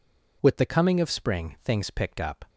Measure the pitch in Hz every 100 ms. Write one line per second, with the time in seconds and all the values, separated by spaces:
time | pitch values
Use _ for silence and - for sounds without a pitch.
0 | _ _ _ _ 143 - 127 165 180 180
1 | 165 - 123 90 82 - - 107 - -
2 | 92 - 78 67 -